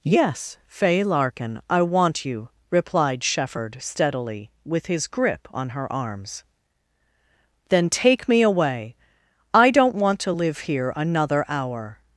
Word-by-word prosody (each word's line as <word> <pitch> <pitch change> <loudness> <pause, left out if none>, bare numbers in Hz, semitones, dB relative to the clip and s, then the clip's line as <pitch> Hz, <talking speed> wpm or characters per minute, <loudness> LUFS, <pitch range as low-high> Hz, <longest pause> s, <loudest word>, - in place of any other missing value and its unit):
"Yes, - - +1
Fay 195 -1 +1
Larkin, 130 - -2
I 175 +1 +3
want 175 -3 +1
you," 120 -3 -8 0.2
replied 160 -7 0
Shefford, 115 -2 -3
steadily, 120 -7 -4
with 165 +1 -4
his 170 -5 -2
grip 255 -1 -2
on 130 0 -6
her 135 +2 -7
arms. 110 -5 -8 1.3
"Then 175 -2 +3
take 250 +8 +3
me 230 -1 +5
away. 140 - +1 0.6
I 235 +4 +9
don't 255 -5 +5
want 200 -1 +1
to 185 - -1
live 170 -3 -2
here 130 -5 -3
another 150 -2 0
hour." 120 -7 -6
150 Hz, 135 wpm, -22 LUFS, 125-180 Hz, 1.3 s, I